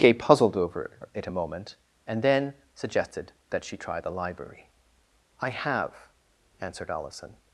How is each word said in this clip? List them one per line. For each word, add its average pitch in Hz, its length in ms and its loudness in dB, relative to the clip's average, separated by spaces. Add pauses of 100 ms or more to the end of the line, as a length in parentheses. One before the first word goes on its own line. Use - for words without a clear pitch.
Gay 120 120 10
puzzled 117 440 6
over 87 320 -2 (240)
it 104 140 -8
a 90 40 -8
moment, 90 460 -8 (320)
and 113 140 -2
then 139 320 2 (200)
suggested - 600 -4 (160)
that 92 160 -4
she - 100 -10
try 85 240 -8
the 85 100 -8
library. 90 560 -8 (760)
"I 127 80 -4
have," 117 440 -4 (680)
answered 90 280 -10
Allison. 78 460 -10 (180)